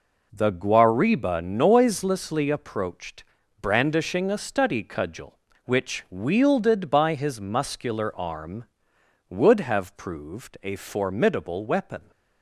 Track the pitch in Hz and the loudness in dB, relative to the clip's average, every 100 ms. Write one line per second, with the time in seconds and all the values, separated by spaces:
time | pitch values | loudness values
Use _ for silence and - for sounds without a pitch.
0 | _ _ _ 98 107 87 101 110 113 117 | _ _ _ 0 0 0 4 6 6 6
1 | 220 190 95 85 87 104 165 240 247 175 | 2 0 0 -4 -4 2 4 6 4 0
2 | 190 185 - 156 143 147 - 113 92 - | -4 -4 -4 -4 -2 -4 -6 -6 -6 -8
3 | - - - _ _ _ 101 107 147 160 | -20 -20 -20 _ _ _ 2 4 4 0
4 | 156 180 190 208 - - 262 123 95 - | 0 -2 -2 -4 -4 0 0 0 -4 -4
5 | 90 78 71 _ _ _ - 127 - - | -6 -6 -18 _ _ _ 0 0 0 -12
6 | - 92 117 214 285 277 220 220 165 143 | -10 -6 0 2 4 4 2 0 2 2
7 | 160 143 147 117 98 120 - - 127 110 | 2 0 -4 -6 -4 -4 -4 -6 -6 -2
8 | 107 - 87 78 80 104 120 _ _ _ | -4 -4 -8 -8 -10 -12 -14 _ _ _
9 | _ _ _ 92 160 226 131 104 90 - | _ _ _ 2 4 4 2 -2 -4 -12
10 | 101 80 73 101 - - 98 98 - 107 | -12 -10 -12 -14 -16 -12 -10 -10 -8 -4
11 | 95 98 208 131 85 87 107 180 - - | -2 0 0 -2 -6 -8 -4 -4 -4 -18
12 | _ _ _ _ | _ _ _ _